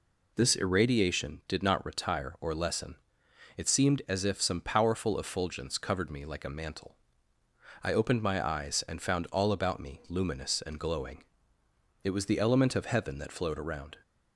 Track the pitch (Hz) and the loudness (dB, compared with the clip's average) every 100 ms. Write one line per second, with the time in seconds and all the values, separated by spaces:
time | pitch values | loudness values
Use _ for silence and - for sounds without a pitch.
0 | _ _ _ - 120 - 92 92 120 120 | _ _ _ 2 2 2 2 4 6 6
1 | 90 - 76 78 - 92 98 92 85 - | 4 2 -4 -10 -4 0 2 2 0 -4
2 | - 80 67 - 82 78 85 - - 80 | -2 -2 -4 -6 -4 -2 -2 -2 -8 -16
3 | _ _ _ _ - - - - 139 139 | _ _ _ _ -16 -6 0 4 6 4
4 | - 95 101 95 - 87 - 107 113 113 | 0 0 0 0 -2 -2 2 4 4 2
5 | 113 95 - 95 90 - 65 - - 92 | 0 -2 -2 -2 -2 -4 -8 -8 -2 -2
6 | 80 71 76 71 69 71 78 76 - _ | -2 -6 -8 -8 -8 -8 -8 -10 -18 _
7 | _ _ _ _ _ _ - - 95 90 | _ _ _ _ _ _ -20 -8 0 2
8 | 110 120 107 95 - 78 73 - - 82 | 4 2 2 2 0 -2 -2 -4 -4 -6
9 | - 90 85 95 104 98 92 - 71 69 | -2 -2 0 2 2 2 0 -2 -8 -14
10 | - 87 92 67 65 - - 76 80 80 | -6 -2 -2 -2 -4 -4 -4 -6 -2 -2
11 | 64 - _ _ _ _ _ _ _ _ | -4 -12 _ _ _ _ _ _ _ _
12 | 98 98 98 101 110 127 131 98 - 117 | -2 -2 0 2 4 6 4 2 0 -2
13 | - 69 71 - 85 76 76 76 71 - | -2 -8 -10 -4 -2 -2 -6 -6 -8 -16
14 | _ _ _ | _ _ _